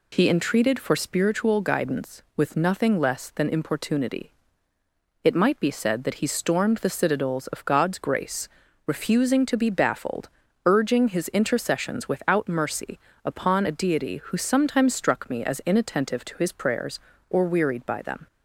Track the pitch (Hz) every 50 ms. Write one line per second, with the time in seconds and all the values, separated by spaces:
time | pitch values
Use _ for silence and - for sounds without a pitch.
0 | _ _ - - 185 - 175 170 - - - 226 233 262 269 - - - 156 -
1 | - - - 180 190 208 220 - - 226 214 208 185 151 143 135 131 131 131 -
2 | - - - - _ _ _ - 151 - - 156 160 180 196 - 233 226 214 175
3 | 147 131 131 - - - _ - 151 - - 160 156 - 160 147 - - 156 143
4 | 131 - - - - - _ _ _ _ _ _ _ _ _ _ _ _ _ _
5 | _ _ _ _ _ 165 131 165 196 262 302 _ - 143 - - - 107 107 120
6 | 135 135 - - - 143 - - - - 170 175 196 214 226 214 - 190 - -
7 | - 165 147 135 139 131 131 131 - - - - - - 143 139 165 185 185 -
8 | - 139 135 - - - - - - - _ _ _ _ _ _ _ - 147 -
9 | - - 220 240 262 247 262 262 262 - - 214 226 226 190 - 143 113 113 -
10 | - - - - - - _ _ _ _ _ _ _ 175 190 214 226 214 247 240
11 | 247 233 180 180 156 - - 202 214 - 247 233 - - 143 - - - - 123
12 | - - 139 - - - 185 208 - - 170 165 151 147 - - - - - _
13 | _ _ _ _ _ 147 - - - 185 185 196 202 - 156 - 196 180 160 147
14 | 139 104 92 - - - - 175 - - 254 269 302 285 - 277 262 262 - -
15 | - - 127 - - - 127 117 110 - 135 - - 175 185 226 226 - - 151
16 | 135 - 123 123 - - - - 170 170 - - - 135 117 - - 139 - -
17 | _ _ _ _ _ _ - 185 185 175 175 175 156 139 123 120 - - 117 104
18 | - - 135 - 156 _ _ _